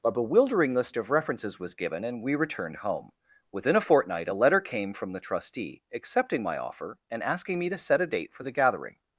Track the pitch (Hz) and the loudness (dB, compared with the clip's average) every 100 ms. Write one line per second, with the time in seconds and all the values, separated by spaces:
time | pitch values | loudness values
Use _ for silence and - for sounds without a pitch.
0 | 117 113 117 196 269 220 143 123 120 120 | 0 0 4 4 4 4 4 2 0 -4
1 | 104 147 156 123 107 90 90 - 85 80 | 0 0 0 -4 -6 -6 -8 -4 -4 -2
2 | 113 120 120 143 156 - 85 78 101 85 | -4 -4 -4 -2 -2 -4 -8 -4 -4 -4
3 | - _ _ _ _ 98 123 208 - 147 | -6 _ _ _ _ -2 2 2 6 6
4 | 90 85 85 98 127 190 190 113 98 101 | 6 -4 -2 4 6 6 2 -4 -4 -6
5 | 101 92 - 90 - - 82 - _ 120 | -8 -8 -4 -4 -4 -8 -8 -10 _ -10
6 | - 247 247 143 92 73 60 - 87 123 | -2 -2 0 -2 -2 -4 -6 -8 -12 -12
7 | _ 113 101 175 - 175 175 185 - 139 | _ -6 -4 -4 -4 -4 -2 -4 2 2
8 | 175 101 78 - 131 127 123 90 58 _ | 4 -2 -4 -10 -6 2 2 2 -10 _
9 | _ | _